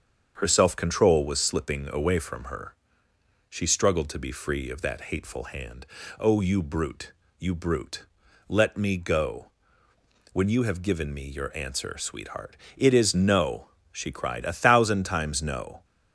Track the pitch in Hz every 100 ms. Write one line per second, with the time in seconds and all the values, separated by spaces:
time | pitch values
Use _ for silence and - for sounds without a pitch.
0 | _ _ _ - 95 - 92 - 85 -
1 | 104 80 71 71 - 80 69 71 69 71
2 | 78 90 - 60 60 62 - _ _ _
3 | _ _ _ _ _ - 87 - 104 90
4 | 73 69 67 65 - 71 64 64 69 57
5 | - 76 - 64 60 69 58 62 - -
6 | - - 110 107 92 98 76 80 73 -
7 | - _ _ _ 90 82 85 78 - -
8 | - _ _ _ _ 98 107 - 101 92
9 | 85 80 69 57 - _ _ _ _ _
10 | _ _ _ 92 98 120 117 90 92 85
11 | 73 71 69 69 67 78 65 - - 50
12 | - 55 50 - - - - - 135 123
13 | 110 90 95 98 71 55 - _ _ -
14 | - - 65 60 - - 123 120 110 101
15 | 92 87 76 71 76 64 50 - _ _
16 | _